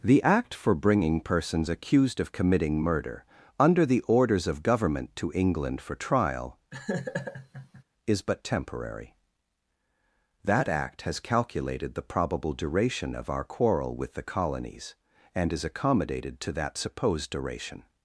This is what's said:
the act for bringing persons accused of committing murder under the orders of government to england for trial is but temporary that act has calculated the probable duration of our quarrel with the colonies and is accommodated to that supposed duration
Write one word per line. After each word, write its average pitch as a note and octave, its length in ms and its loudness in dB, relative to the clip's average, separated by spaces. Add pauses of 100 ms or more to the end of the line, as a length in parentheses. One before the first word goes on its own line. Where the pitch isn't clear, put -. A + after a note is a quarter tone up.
the G#2+ 200 6
act G3+ 320 2
for - 180 2
bringing E2 480 4
persons E2 480 0
accused C3 540 2
of E2+ 100 -4
committing E2 500 2
murder D2+ 440 -2 (340)
under E3+ 260 6
the B2 180 4
orders A2+ 440 4
of D#2 160 -4
government D#2+ 540 0
to - 180 -4
england E2 460 0
for - 160 -8
trial C2+ 600 -2 (1500)
is G#2 140 2
but - 200 -4
temporary A#1 720 -6 (1300)
that A2 260 2
act D2+ 340 -4
has - 180 -4
calculated C#2 760 -2
the - 140 -8
probable E2 460 -2
duration D#2+ 600 -2
of A#1+ 160 -8
our C2+ 140 -4
quarrel D2+ 500 0
with B1+ 200 -6
the - 100 -8
colonies C2+ 720 -6 (360)
and F2 200 0
is E2 120 -4
accommodated C#2 760 -2
to - 120 -6
that C#2+ 260 -6
supposed E2 500 -2
duration C2 540 -8 (220)